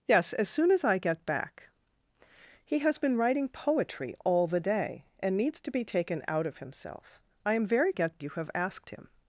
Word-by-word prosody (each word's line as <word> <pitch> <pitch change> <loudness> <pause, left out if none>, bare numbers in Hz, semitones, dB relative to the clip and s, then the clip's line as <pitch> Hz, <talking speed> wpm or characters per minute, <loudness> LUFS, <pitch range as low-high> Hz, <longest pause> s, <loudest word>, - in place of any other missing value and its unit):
"Yes, 175 - +5
as 215 -3 0
soon 325 +5 +4
as 380 -2 +4
I 190 - +4
get 165 -2 -2
back. - - -4 1.0
He 300 -2 0
has 305 0 +2
been 275 -5 +1
writing 255 +4 +2
poetry 295 +3 -2
all 175 -1 +4
the 175 +1 +1
day, 200 +2 -2
and 190 0 0
needs 295 +10 -1
to 290 - -7
be 255 -3 -1
taken 170 -6 -2
out 155 +1 0
of 145 - -9
himself. 135 +1 -14 0.2
I 210 - +3
am 225 -1 +1
very 280 - +3
get 165 - -2
you 145 - -7
have 160 -1 -6
asked 180 +2 -3
him." - - -16
200 Hz, 200 wpm, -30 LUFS, 170-275 Hz, 1.0 s, Yes